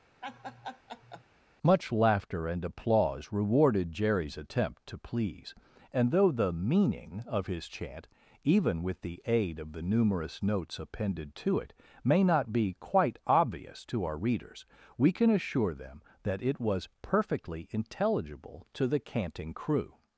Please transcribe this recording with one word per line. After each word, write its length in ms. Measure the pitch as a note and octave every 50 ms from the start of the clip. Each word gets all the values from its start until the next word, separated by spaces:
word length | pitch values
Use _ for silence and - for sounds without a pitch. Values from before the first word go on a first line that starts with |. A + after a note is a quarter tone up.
| _ _ _ _ A#3 C#4 - - - E3 - - - - B3+ _ _ _ B3 - - - - - _ _ _ _ _ _ _ _
Much 300 | - D#3+ F#3+ F#3 - -
laughter 540 | A#2+ G#2+ A2 A2+ G#2+ G2 - _ - E2+ E2
and 180 | E2 F2 F2+ D#2+
applause 680 | F2 - - - A2+ A2 A2 F#2 D2 C2+ D2 D#2 -
rewarded 640 | G#2 G2+ G#2 G2+ A2+ C#3 D#3 C#3 A2 G2 F2+ E2+
Jerry's 460 | D#2+ F#2 G#2+ G#2+ A2 F#2+ D#2+ D2 - -
attempt 480 | - - - B2+ G#2+ - - _ _
to 100 | - -
please; 580 | F2+ - - - A#2+ A2 F#2 D2+ - - - - - _ _ _ - - _
and 180 | - C3 A#2+ A#2+
though 200 | C#3+ F#3 G3+ F#3
the 220 | C#3 A#2 - F#2
meaning 720 | E2+ E2 F2+ A2 D#3+ G3+ G3+ C#3+ D#2+ A#1+ B1 D#2+ E2 G#2 A#2
of 220 | A3+ B2+ G2+ F#2+
his 200 | - F#2 E2 -
chant, 400 | - - - F2 C#2+ - - - _ _ _ _ _ - _ _
even 360 | C3+ F3+ G#3+ F3 A#2+ F2 E2
with 200 | E2+ F#2 F2+ _
the 200 | - F2 E2+ - _
aid 340 | - A#2 A#2 G#2 F2 E2 D#2
of 140 | D#2 D#2 D#2
the 80 | E2
numerous 600 | E2+ F2+ G#2+ A#2 A#2 G#2+ G2 F2 D#2 D2+ - -
notes 380 | G#2 G2+ G#2+ G2 D#2+ - - -
appended 560 | D#2+ - - - G#2+ G2+ F#2 E2 D#2 D2 -
to 240 | - - G3 F#3+ -
it, 140 | - - - _ _ - - -
may 220 | - B2 D3+ F#3 G3
not 300 | F#3 E3+ D3 C3 A#2+ G#2
be 240 | A#2 A2 F#2+ F#2 _
quite 400 | - - - F#3+ F3 B2+ - - _
obvious 580 | - C3 D#3+ E3+ B2+ F2 C#2 D2+ - - - -
to 180 | - - A2+ F2+
our 120 | D#2+ D#2
readers, 480 | D2+ F#2 B2 A#2+ G2 - - - - - _ - - - - -
we 140 | - B2 E3+
can 180 | F3+ - A#3 A3+
assure 460 | A3 F#3 - - - C#3 A2 F#2 D2+
them 260 | C2+ C2 C2 C#2 D2+ _ _ _ _ _
that 180 | G2+ F#2+ G2
it 200 | A#2+ B2+ D3 -
was 260 | A#2 G#2+ G2 F#2 - - _ _
perfectly 680 | - - - G#3 G#3 - D#3 A#2+ - - E2 E2 D#2+ _
intelligible 960 | - A2 A2 _ - - G3 A3 A3 C#3 E2+ D2 D2 C#2 - F2+ - D#2 - _
to 160 | _ - C3+
the 140 | B2 D3 C#3
Canting 520 | _ - - B2 F#2+ D#2+ - - D#2+ D#2+ -
Crew. 420 | - - - D3+ B2+ D2+ - - _ _ _ _